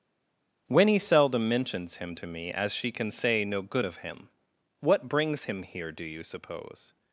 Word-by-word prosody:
Winnie 210 +1 +7
seldom 140 - +4
mentions 115 -8 -2
him 85 -1 -9
to - - -10
me 85 +1 -8
as 100 +3 -1
she 120 - -2
can 110 -2 -5
say 110 -4 +2
no 100 -1 -3
good 95 - -1
of - - -7
him."" - - -12 0.5
What 125 - +2
brings 150 -1 0
him 95 - -5
here, 90 -3 -9
do 80 - -11
you 80 0 -9
suppose - - -12
105 Hz, 175 wpm, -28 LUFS, 85-125 Hz, 0.5 s, Winnie